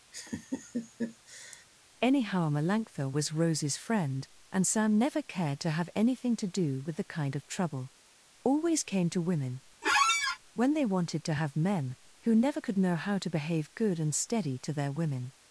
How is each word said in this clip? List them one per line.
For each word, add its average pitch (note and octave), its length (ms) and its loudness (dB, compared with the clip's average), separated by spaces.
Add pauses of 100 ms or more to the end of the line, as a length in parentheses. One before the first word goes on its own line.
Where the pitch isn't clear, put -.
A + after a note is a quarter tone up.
(2000)
Anyhow G3+ 480 2
Melanctha D3+ 640 0
was D3+ 220 -2
Rose's D#3 440 0
friend, C#3+ 500 -2 (240)
and F#3 160 2
Sam G#3+ 320 2
never C#4+ 240 2
cared D3 380 -2
to E3+ 100 0
have E3 240 -2
anything A#3 440 2
to G#3 100 -4
do C#3+ 340 -2
with D#3 140 -6
the G3+ 80 -6
kind C#3+ 320 -4
of C#3 100 -6
trouble C#3 440 -4 (560)
always D#4 380 2
came F#3 240 0
to F3 140 0
women, C#3 400 -2 (920)
when C4 180 2
they D4+ 140 2
wanted F3+ 360 0
to D#3 120 0
have D3 200 -2
men, D#3 440 0 (260)
who A#3 100 4
never C#4 280 4
could G3 160 -2
know F3+ 180 4
how F#3+ 220 -2
to F3+ 120 -4
behave D#3+ 460 0
good G3 240 0
and D3+ 160 0
steady C#3+ 420 -2
to - 140 -6
their C#3 200 -2
women. C3+ 420 -2 (160)